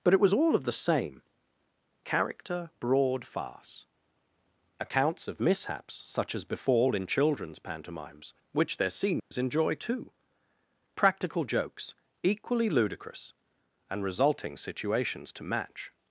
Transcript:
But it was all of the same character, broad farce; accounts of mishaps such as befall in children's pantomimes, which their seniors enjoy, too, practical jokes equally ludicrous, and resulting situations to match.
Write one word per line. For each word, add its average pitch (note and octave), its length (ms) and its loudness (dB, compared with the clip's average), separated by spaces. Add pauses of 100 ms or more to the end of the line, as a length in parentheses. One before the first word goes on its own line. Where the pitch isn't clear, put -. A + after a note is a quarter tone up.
But F3+ 100 6
it F#3+ 60 6
was G3 140 6
all D4 220 4
of C3+ 100 -2
the - 60 0
same G2 500 0 (800)
character, E3+ 760 -4
broad C3 460 2
farce; - 600 -10 (920)
accounts - 480 0
of F#2 120 -8
mishaps - 680 -2
such - 260 -4
as G2 100 -4
befall A#2+ 520 2
in F#2+ 100 0
children's A2+ 540 0
pantomimes, D#2 760 -10 (180)
which - 260 0
their F#2+ 120 2
seniors - 480 -2
enjoy, D3+ 380 0
too, - 360 -4 (840)
practical F#3 480 2
jokes - 520 -2 (280)
equally A3 460 0
ludicrous, - 640 -2 (560)
and G2 140 -4
resulting F#2+ 540 0
situations G2+ 760 -4
to - 120 -14
match. G2+ 480 -8 (200)